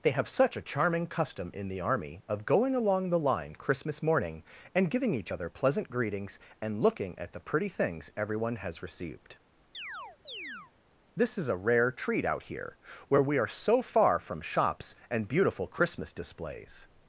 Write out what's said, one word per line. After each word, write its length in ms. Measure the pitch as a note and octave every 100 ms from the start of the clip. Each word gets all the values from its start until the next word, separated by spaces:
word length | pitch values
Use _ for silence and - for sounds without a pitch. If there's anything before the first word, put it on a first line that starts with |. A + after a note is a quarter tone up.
They 140 | D#3 C3+
have 100 | A#2+
such 300 | - C4 -
a 60 |
charming 420 | - C#3 E3+ E3+
custom 460 | E3+ - D3+ - F2
in 140 | - G2
the 140 | F#2+
Army 420 | F2+ B2+ D2+ F2 -
of 160 | G#2
going 300 | G#2+ D#3+ C4
along 380 | B3+ G#3+ F#3+ F#3
the 80 | E3+
line 340 | C#3 G2+ D2
Christmas 480 | - - C3+ D#3 D3
morning 420 | D3+ D#3 F2 D#2+ - - -
and 160 | F#3 F#3
giving 240 | B3 C4
each 180 | C3 -
other 200 | F2 E2+
pleasant 420 | - C3 D#3+ -
greetings 480 | B2 A2 G2 G2 - - -
and 200 | A2 G#2+
looking 380 | G3+ A3 F#2+ -
at 140 | F2
the 80 | -
pretty 260 | - D3+ G3+
things 420 | - C#3+ E2 -
everyone 400 | - G#2 G#2+ A2+
has 260 | A#2 G2 E2+
received. 580 | - - E2+ A#1+ _ - _ _ _ C6+ C6+ F#5+ A#5 D#5 - - C6+ C6+ C6 _ _ _ _ -
This 200 | A#3+ -
is 120 | C3+
a 100 | F2+
rare 320 | G2+ A#2+ B2
treat 360 | - - G#3+ F2
out 180 | D2+
here, 340 | - D2 G1+ - - - -
where 160 | C#3
we 160 | C#3 C#3+
are 80 | G#2+
so 340 | - - B3
far 380 | - A3+ D#3+ F2
from 200 | - E2
shops 540 | - - B2 D#2 - - -
and 180 | A#2 G#2
beautiful 380 | D3+ D3+ - F2+
Christmas 460 | - E3+ - D2+
displays. 760 | - E2 - D#2+ B1 G1+ - - -